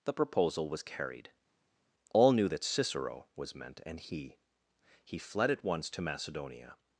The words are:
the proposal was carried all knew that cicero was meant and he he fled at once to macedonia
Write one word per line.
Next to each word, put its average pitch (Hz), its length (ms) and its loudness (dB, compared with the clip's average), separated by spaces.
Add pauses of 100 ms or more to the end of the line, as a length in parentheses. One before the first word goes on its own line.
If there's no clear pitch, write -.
the 143 80 -2
proposal 85 540 2
was 76 140 -4
carried 64 480 -8 (840)
all 123 200 10
knew 104 160 4
that 78 160 -2
cicero 65 640 -2 (100)
was 71 180 -10
meant 65 320 -14
and 82 140 -10
he - 360 -10 (680)
he - 120 -8
fled 113 340 0
at - 120 -2
once 85 280 0
to - 100 -8
macedonia 69 760 -6 (240)